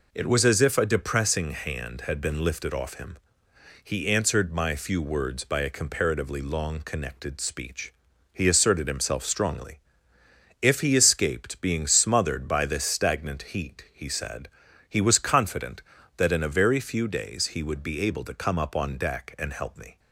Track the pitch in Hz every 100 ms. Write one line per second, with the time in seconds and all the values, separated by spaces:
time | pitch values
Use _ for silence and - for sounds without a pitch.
0 | _ - - 120 120 104 135 - 110 107
1 | - 113 107 - 78 69 78 62 60 62
2 | - 76 78 76 82 82 80 65 65 -
3 | 67 - _ _ _ _ - - - 104
4 | 90 107 110 110 90 82 82 73 - 92
5 | 73 76 65 65 - 73 71 - 73 -
6 | 85 76 67 71 69 78 78 78 - 80
7 | 69 - 71 69 - - 62 - - _
8 | _ _ _ - 92 87 113 87 73 69
9 | - 67 - - 101 62 64 - _ _
10 | _ _ _ _ _ _ 120 139 151 135
11 | - - 87 60 - - 92 80 73 -
12 | 110 117 80 67 69 76 73 76 - -
13 | 92 73 76 67 - 101 76 - - _
14 | 71 - - 58 - _ _ - _ 110
15 | 98 - - 143 104 - 62 - _ -
16 | - - 87 85 78 76 104 135 - 113
17 | 113 80 50 60 - 82 76 73 78 76
18 | 104 76 - 69 - 87 73 80 71 67
19 | 80 64 - - 76 - 64 - - _
20 | _